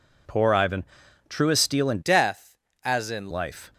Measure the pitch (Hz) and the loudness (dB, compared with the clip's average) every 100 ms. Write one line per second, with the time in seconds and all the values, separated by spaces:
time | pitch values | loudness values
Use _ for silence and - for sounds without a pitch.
0 | _ _ - 107 110 101 95 98 - - | _ _ -6 0 4 4 2 -2 -8 -20
1 | - _ _ - 151 147 - 139 139 104 | -20 _ _ 0 2 2 0 0 0 -2
2 | - 180 113 95 - _ _ _ 127 127 | 2 2 2 -4 -18 _ _ _ -2 -2
3 | 110 110 98 90 82 - - | -2 -8 -6 -6 -6 -8 -20